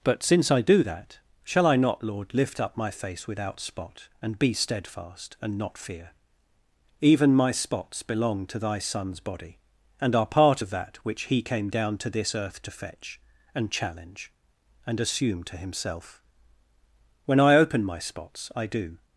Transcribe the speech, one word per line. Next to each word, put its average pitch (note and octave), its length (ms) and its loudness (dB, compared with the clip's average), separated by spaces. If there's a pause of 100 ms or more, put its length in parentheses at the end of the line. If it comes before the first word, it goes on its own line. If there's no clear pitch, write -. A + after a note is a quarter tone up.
But - 200 0
since F3 260 4
I C3 120 4
do F#3 220 6
that, F2+ 360 -8 (240)
shall F3+ 240 2
I D3 80 6
not, B2+ 280 2
Lord, G2+ 320 -8
lift C3 260 0
up G#2 160 -4
my A2 140 -4
face - 380 -10
without G2+ 320 -8
spot, - 480 -12 (140)
and G#2+ 160 -6
be B2+ 160 2
steadfast, F2+ 880 -8
and G#2 160 -6
not G#2 180 -6
fear? E2+ 340 -14 (920)
Even D3 320 8
my C3 180 4
spots - 500 -6
belong A2 460 -2
to - 100 -8
thy G#2+ 200 -2
Son's F#2+ 420 -6
body, E2+ 380 -12 (420)
and B2 160 0
are A2 100 2
part D3+ 360 4
of G2+ 100 -6
that F#2+ 320 -8
which - 220 -6
he B2 180 0
came A2 260 -4
down G#2+ 300 -2
to - 120 -6
this A2 260 -4
earth G2+ 280 -8
to G#2 60 -12
fetch, - 500 -14 (340)
and A2+ 180 -4
challenge, E2+ 600 -10 (540)
and A#2 140 -2
assume A2 440 -2
to - 120 -12
himself. F2+ 640 -10 (1040)
When C3+ 140 4
I C#3+ 160 8
open D3+ 280 4
my F2 140 -6
spots - 580 -12
I A2+ 100 -4
do F#2 320 -6 (180)